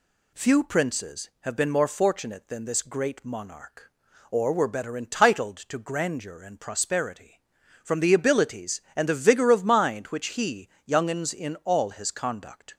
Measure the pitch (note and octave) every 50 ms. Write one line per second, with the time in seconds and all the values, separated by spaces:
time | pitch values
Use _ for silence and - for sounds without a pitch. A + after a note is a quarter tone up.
0 | _ _ _ _ _ _ _ - - A#3+ C4+ D4 D4 _ - F3 C#3+ B2 - -
1 | G2+ D#2 C#2+ - - _ _ _ _ C3+ A#2+ A2+ D3 D3 C#3+ C#3+ D3 C#3+ - -
2 | F#3+ G3 F#3 - - A#2 G2+ F#2+ _ _ B2 A2+ A2+ A#2 A#2+ - - B2+ A#2 C3+
3 | C3+ C#3 C#3 - - B2 C3 A2+ G#2 F#2+ E2+ D2+ C2+ - _ - - _ _ _
4 | _ _ _ - _ _ - A#2 A2+ B2+ D#3+ F3+ D3+ A#2 - C3 B2 A#2 A#2+ B2
5 | A#2+ - - - G#3+ A#3+ G#3 - A#2 G#2 G2 - - _ - B2 A2 - C3+ C#3+
6 | E3 F3+ E3 C3 G2+ G2 F2 E2+ F#2 G2 G2+ - - - G#2 - - _ F#3 F3+
7 | D3+ G#2+ F2+ - - _ _ _ _ _ _ _ _ _ _ _ _ - D#3+ D#3+
8 | D#3+ F3 F#3 F#3 D3+ C4+ D4 A3+ D#3+ - - G#2 F2 F2 - - _ _ _ E3+
9 | D#3+ D3+ D#3+ C3+ C3+ G3 B3+ B3 B3+ A#3+ A#3+ G3+ F3+ G#3 A#3 A3 F#3 C3+ A2 G#2+
10 | G2 - - D#3 - - - B3 A#3 F3 A#2 G2 F#2 _ _ _ _ - C#3+ D#3
11 | E3+ E3 E3 E3+ E3+ D3 - - D#3+ D3 D#3+ - _ F#3 F3+ D#3+ A2+ G2+ G2 -
12 | G#2 - _ - - B2 A#2 G#2 - D2 - _ _ - -